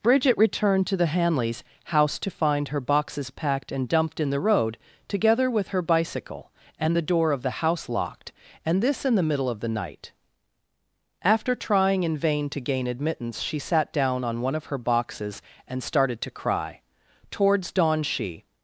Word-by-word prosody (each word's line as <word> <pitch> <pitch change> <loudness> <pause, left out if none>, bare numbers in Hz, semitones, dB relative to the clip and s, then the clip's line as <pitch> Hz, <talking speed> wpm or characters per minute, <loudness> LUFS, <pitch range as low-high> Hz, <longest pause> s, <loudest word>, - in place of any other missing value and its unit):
Bridget 255 +2 +5
returned 200 -3 +3
to 195 - 0
the 175 -2 +2
Hanleys' 150 -9 0 0.2
house 150 -2 +2
to 195 - -3
find 145 -3 0
her 145 0 -2
boxes 145 0 0
packed 135 0 -3
and 130 -2 -2
dumped 160 +3 +1
in 150 -3 0
the 140 - 0
road, 160 - +2 0.3
together 225 +5 +3
with 215 -6 0
her 185 -2 -1
bicycle, 165 0 -1 0.3
and 160 +2 +1
the 170 - +3
door 165 -1 +2
of 135 -3 -1
the 130 - -3
house 165 -4 0
locked, 120 - -4 0.3
and 170 +4 +2
this 270 +6 0
in 255 -4 +3
the 180 -5 +2
middle 140 -4 0
of 115 -3 -5
the 115 - -3
night. 110 -1 -6 1.1
After 220 +6 +3
trying 195 -5 +2
in 160 -2 0
vain 150 -1 0
to 145 -1 -6
gain 130 0 -1
admittance 125 -2 -3
she 155 - -2
sat 155 +2 0
down 130 -4 0
on 115 0 -2
one 130 +4 -1
of 155 - -5
her 140 - -4
boxes 120 -4 -2 0.3
and 130 0 -5
started 135 -6 +1
to - - -3
cry. - - -3 0.5
Towards 200 -2 +2
dawn 160 -4 +2
she 95 - -3
155 Hz, 185 wpm, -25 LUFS, 130-185 Hz, 1.1 s, Bridget